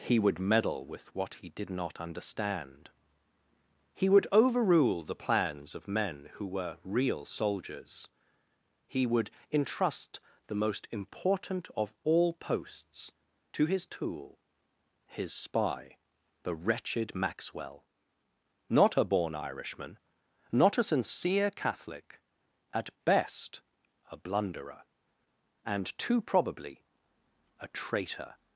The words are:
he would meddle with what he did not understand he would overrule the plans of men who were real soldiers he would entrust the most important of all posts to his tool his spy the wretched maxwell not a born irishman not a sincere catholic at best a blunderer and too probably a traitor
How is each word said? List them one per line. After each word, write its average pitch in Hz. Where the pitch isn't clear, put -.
he 120
would 101
meddle 95
with -
what 95
he 90
did 92
not 90
understand 82
he 190
would 196
overrule 185
the 80
plans 80
of 85
men 90
who 104
were 90
real 101
soldiers 90
he 131
would 117
entrust -
the 104
most 104
important 185
of 107
all 170
posts -
to 151
his 185
tool 76
his -
spy 73
the 87
wretched 110
maxwell 78
not 160
a 120
born 87
irishman 71
not 165
a 233
sincere 185
catholic -
at 113
best -
a 80
blunderer 85
and 101
too 240
probably 80
a -
traitor -